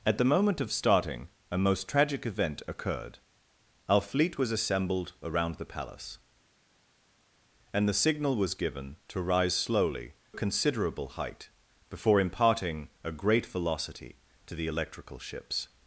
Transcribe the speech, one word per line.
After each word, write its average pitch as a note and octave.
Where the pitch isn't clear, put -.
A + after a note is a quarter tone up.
At A2
the B2+
moment F3
of A#2+
starting E2
a F#2
most F#2+
tragic C#3+
event F#2
occurred. B1+
Our G2+
fleet D#3+
was A#2+
assembled F#2
around E2
the E2
palace, -
and G#2
the G2
signal D3
was G2
given C#2+
to F#2+
rise F2+
slowly D#2
a -
considerable G2
height -
before G#2
imparting F#2
a E2+
great G#2+
velocity D#2+
to -
the D#2+
electrical D#2
ships. -